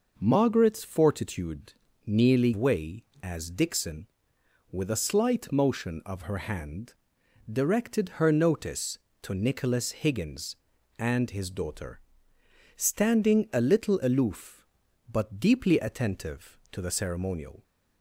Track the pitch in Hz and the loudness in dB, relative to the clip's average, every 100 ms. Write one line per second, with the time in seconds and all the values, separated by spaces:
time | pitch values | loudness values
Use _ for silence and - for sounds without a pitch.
0 | _ _ 101 139 233 226 226 220 - - | _ _ 2 4 4 4 2 2 -6 4
1 | 156 - 113 - 85 76 - _ _ _ | 4 4 -6 -6 -6 -8 -14 _ _ _
2 | - 104 123 127 120 104 135 92 78 104 | -2 4 6 6 4 2 0 0 -4 -12
3 | _ _ 90 87 80 90 165 - 85 78 | _ _ -10 -8 -8 -2 -2 -2 -6 -10
4 | - _ _ _ _ _ _ 90 95 110 | -14 _ _ _ _ _ _ -6 -4 -2
5 | - 202 240 240 - 139 139 120 92 80 | 2 2 2 -2 -2 2 2 0 -8 -10
6 | - 95 - 98 - 95 76 85 117 _ | -10 -10 -6 -6 -4 -6 -6 -12 -14 _
7 | _ _ _ _ - 113 143 226 240 - | _ _ _ _ -6 -2 0 0 -2 -4
8 | 185 - 160 151 165 147 - - - - | -4 2 4 6 4 2 -4 -8 -10 -12
9 | _ _ - 95 117 - 127 123 - - | _ _ -6 -2 0 0 -2 -2 -4 -2
10 | 156 117 78 69 - - _ _ _ - | -2 -2 -8 -10 -14 -16 _ _ _ -4
11 | 113 123 120 98 92 95 78 - 64 - | -2 0 -2 -4 -6 -6 -8 -8 -14 -14
12 | _ _ _ _ _ _ _ - - - | _ _ _ _ _ _ _ -4 -4 2
13 | 214 233 214 214 - 123 123 180 - 196 | 2 4 6 4 4 2 4 4 2 0
14 | 127 131 120 - - - _ _ _ _ | 2 2 2 -2 -16 -20 _ _ _ _
15 | - 113 104 98 190 254 196 156 113 - | -4 -4 -4 0 2 2 4 2 2 -2
16 | 113 92 92 71 - _ _ - 90 - | -2 -2 -8 -12 -16 _ _ -8 -4 -4
17 | 95 87 95 87 67 - _ _ _ _ | -2 -2 -4 -4 -8 -16 _ _ _ _